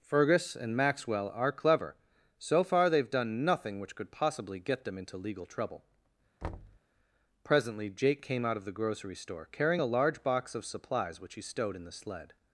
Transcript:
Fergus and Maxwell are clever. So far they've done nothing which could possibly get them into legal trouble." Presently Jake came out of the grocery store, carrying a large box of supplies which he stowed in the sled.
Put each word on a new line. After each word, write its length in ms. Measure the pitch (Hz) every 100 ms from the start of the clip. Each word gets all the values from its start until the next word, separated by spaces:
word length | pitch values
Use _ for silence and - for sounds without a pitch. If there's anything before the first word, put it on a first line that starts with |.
Fergus 560 | _ 147 147 170 - -
and 180 | 117
Maxwell 560 | 117 139 139 - 107 101
are 180 | 113 131
clever. 440 | - 156 156 80 - _ _ _ _
So 260 | - 156
far 260 | 185 180 180
they've 200 | 156 120
done 360 | 131 117 110
nothing 340 | 156 175 110 101
which 160 | 98
could 160 | - 101
possibly 480 | - 151 143 98 95
get 240 | 90 127
them 140 | - 95
into 180 | 92
legal 300 | 95 101 92
trouble." 380 | 87 - 110 76 _ _ _ _ _ _ - - - - _ _ _ _ _ _
Presently 460 | - 147 117 107 104
Jake 340 | 98 135 143
came 220 | - 127
out 140 | 120 110
of 80 | 98
the 80 |
grocery 420 | 95 110 107 98 87
store, 320 | - 85 78
carrying 320 | - 151 175
a 60 |
large 380 | 127 120 147 156
box 320 | 135 127 -
of 100 | 117
supplies 560 | - 131 - 123 90 82
which 140 | 92
he 60 | -
stowed 340 | - - 107
in 100 | 90
the 60 | 85
sled. 420 | - 107 90 78 - _